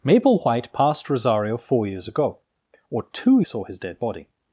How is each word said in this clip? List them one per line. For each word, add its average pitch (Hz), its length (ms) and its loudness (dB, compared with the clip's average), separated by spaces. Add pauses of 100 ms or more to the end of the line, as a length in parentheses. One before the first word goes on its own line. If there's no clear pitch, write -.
Maple 226 360 4
White 120 340 -2
passed 147 360 0
Rosario 113 480 0
four 117 280 -2
years 92 220 -8
ago, 117 320 -4 (500)
or 127 220 -6
two 254 300 4
I - 20 2
saw 113 220 -4
his - 160 -14
dead 87 180 -10
body. 92 300 -8 (240)